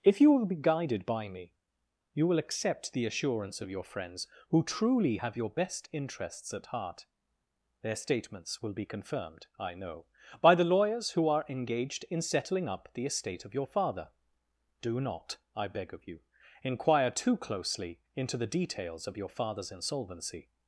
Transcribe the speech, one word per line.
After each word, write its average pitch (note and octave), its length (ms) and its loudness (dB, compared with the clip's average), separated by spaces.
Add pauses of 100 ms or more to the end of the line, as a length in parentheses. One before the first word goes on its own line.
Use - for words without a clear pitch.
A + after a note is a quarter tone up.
If G3+ 160 8
you D4 120 12
will B3 160 6
be F3+ 80 0
guided D#3 500 2
by A2 240 -2
me F#2 240 -12 (600)
you D3+ 140 4
will F3 120 4
accept - 520 -4
the A#2 140 0
assurance G#2+ 560 -2
of G2 80 -8
your F#2+ 140 -6
friends F#2 440 -8 (220)
who E3 140 4
truly A3 540 2
have A2 220 -4
your A2+ 120 -2
best - 420 -4
interests B2+ 640 -8
at G2 120 -10
heart. G2+ 380 -6 (760)
Their A2 120 -2
statements - 680 -6
will G#2+ 100 -4
be G2+ 140 -6
confirmed, F#2 580 -8 (140)
I F2+ 160 -6
know, F2 320 -10 (340)
by E3+ 140 10
the F3 80 4
lawyers G#3 480 2
who D#3+ 180 2
are D3+ 180 2
engaged B2+ 640 -4
in E3 140 -2
settling F3 440 0
up F#2+ 280 -6
the B2 100 -2
estate G#2 400 -6
of G#2+ 80 -14
your C3+ 140 -2
father. A2+ 420 0 (720)
Do A#2 180 0
not, A#2 380 -6 (180)
I G#2 120 -2
beg F#2+ 260 -8
of - 140 -14
you, E2+ 140 -12 (420)
inquire C3 480 4
too A#3+ 260 2
closely F2+ 640 -6 (140)
into C3 220 -2
the A#2 100 -2
details G2 600 -4
of G2+ 100 -8
your G2 120 -6
father's G#2+ 420 -4
insolvency." F#2 800 -8 (180)